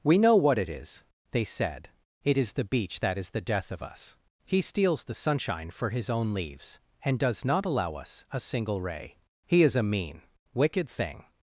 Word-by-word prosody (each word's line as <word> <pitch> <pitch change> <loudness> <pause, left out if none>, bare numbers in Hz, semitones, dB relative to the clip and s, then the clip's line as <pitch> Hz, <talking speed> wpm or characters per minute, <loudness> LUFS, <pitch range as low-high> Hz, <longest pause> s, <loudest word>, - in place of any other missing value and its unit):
"We 155 +4 +7
know 225 +2 +8
what 145 - +6
it 95 -4 0
is," 80 - -8 0.3
they - - +1
said. - - -3 0.3
"It 140 -1 +3
is 125 -6 +1
the 135 - -1
Beech 105 -3 -2
that 95 +1 0
is 95 -2 -3
the - - -4
death - - -2
of - - -8
us. - - -10 0.3
He 190 0 +2
steals 185 -6 +2
the 115 - -8
sunshine 115 - -1
for 110 +5 -4
his 120 -3 -3
own 115 -2 0
leaves, 80 -8 -6 0.2
and 130 -2 +1
does 125 -4 +1
not 185 +9 +2
allow 105 - -1
us 70 - -8
a - - -3
single 110 -5 -1
ray. 85 -4 -8 0.3
He 175 0 +6
is 150 -5 +6
a 125 - +3
mean, 100 -8 -2 0.3
wicked 155 +6 +2
thing." 115 - -6
120 Hz, 205 wpm, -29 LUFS, 95-150 Hz, 0.3 s, know